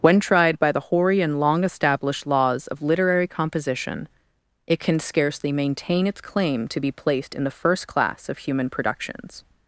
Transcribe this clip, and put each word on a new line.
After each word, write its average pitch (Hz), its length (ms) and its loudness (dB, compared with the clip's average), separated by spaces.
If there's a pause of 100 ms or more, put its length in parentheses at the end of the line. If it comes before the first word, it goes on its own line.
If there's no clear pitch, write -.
When 180 180 6
tried 170 380 2
by 151 140 2
the - 80 -2
hoary 185 420 0
and 151 180 0
long 151 240 2
established 143 640 -2
laws 131 420 2
of 143 120 -8
literary 180 480 2
composition, - 800 -4 (580)
it 165 140 0
can 160 180 0
scarcely 147 540 -2
maintain 143 540 0
its 202 160 -6
claim 139 460 -2
to - 120 -6
be 139 100 -2
placed - 440 -2
in 143 100 -4
the 135 60 -2
first - 400 -2
class - 400 -2
of 135 100 -6
human 135 320 -2
productions. - 720 -6 (240)